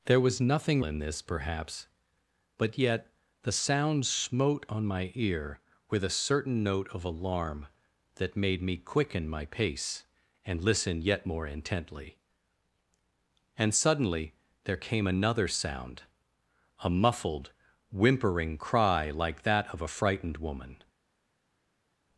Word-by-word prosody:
There 125 0 +7
was 130 0 +3
nothing 145 +2 +3
in 75 0 -4
this, 75 0 -5
perhaps; 80 +2 -6 0.7
but 110 +2 -1
yet 120 -4 +1 0.3
the - - -2
sound 145 -1 +2
smote 140 +5 +2
on 110 0 -2
my 95 -2 -3
ear 85 - -2 0.3
with 105 -2 0
a 95 - 0
certain 135 -5 +2
note 95 -1 0
of 90 - -8
alarm 85 -4 -4 0.5
that 95 -1 -4
made 95 -3 +1
me 90 -1 -2
quicken 100 - -1
my 75 -2 -6
pace - - -2 0.4
and 85 -3 -4
listen 95 -5 +2
yet 100 +1 +1
more 80 -1 -4
intently. 80 +4 -7 1.4
And 110 -1 +2
suddenly 110 - +3 0.3
there - - -1
came 105 -4 -1
another 105 +2 +2
sound; 65 -6 -3 0.8
a - - +1
muffled, 90 - +1 0.4
whimpering 95 - +3
cry 90 -8 +3
like 80 +2 -3
that 105 -1 +3
of - - -9
a 80 - -3
frightened 95 -4 -1
woman. 65 -5 -10
95 Hz, 125 wpm, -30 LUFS, 80-115 Hz, 1.4 s, There